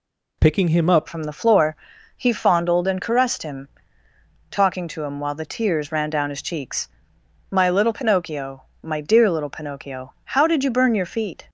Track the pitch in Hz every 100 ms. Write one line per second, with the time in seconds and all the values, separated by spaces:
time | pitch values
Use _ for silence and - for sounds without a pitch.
0 | _ _ _ _ 156 175 175 170 160 170
1 | - 165 151 - 226 202 156 156 - -
2 | - _ 247 214 208 170 170 175 180 185
3 | - 240 254 - 156 139 139 _ _ _
4 | _ _ _ _ _ - 190 185 170 -
5 | 147 143 143 147 156 - 220 160 147 156
6 | 151 151 143 143 - 165 131 - - _
7 | _ _ _ _ _ 190 180 185 226 220
8 | 233 190 170 147 135 135 _ _ 160 156
9 | 151 226 220 160 147 - 147 139 143 131
10 | 131 _ - 262 320 320 269 240 254 214
11 | 180 226 214 - -